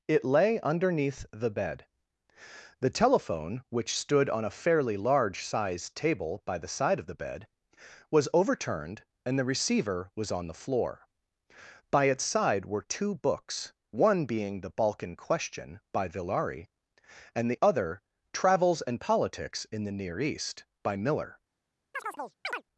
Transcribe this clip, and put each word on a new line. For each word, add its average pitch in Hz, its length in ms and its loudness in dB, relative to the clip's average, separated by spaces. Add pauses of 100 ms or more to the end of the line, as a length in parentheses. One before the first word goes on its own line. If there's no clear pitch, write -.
It 156 180 4
lay 170 360 4
underneath 156 680 0
the 110 220 -4
bed. 98 340 -4 (920)
The 131 100 2
telephone, 117 800 2
which 117 260 -2
stood 139 360 2
on 110 120 -2
a 104 140 -6
fairly 139 400 2
large 113 460 0
sized 98 520 -4
table 101 480 -2
by 92 140 -4
the 87 100 -8
side 160 300 0
of 95 80 -10
the - 100 -10
bed, 69 320 -8 (640)
was 151 240 6
overturned 110 680 0 (240)
and 131 100 0
the 131 80 0
receiver 120 720 0
was 107 160 -4
on 90 160 -4
the 80 100 -12
floor. 107 500 -4 (840)
By 143 140 6
its 135 180 4
side 131 420 2
were 98 160 -2
two 208 320 -4
books, - 600 -4 (180)
one 170 340 4
being 101 360 -4
the 92 100 -10
"Balkan 104 460 -2
Question," - 640 -6 (100)
by 98 160 -2
Villari, 90 600 -6 (680)
and 117 160 2
the 120 140 0
other 107 400 2 (300)
"Travels 180 500 4
and 120 180 -4
Politics 117 680 -2
in 107 140 -4
the 101 120 -4
Near 92 220 -4
East," - 460 -6 (180)
by 107 120 0
Miller. 104 440 -2 (1400)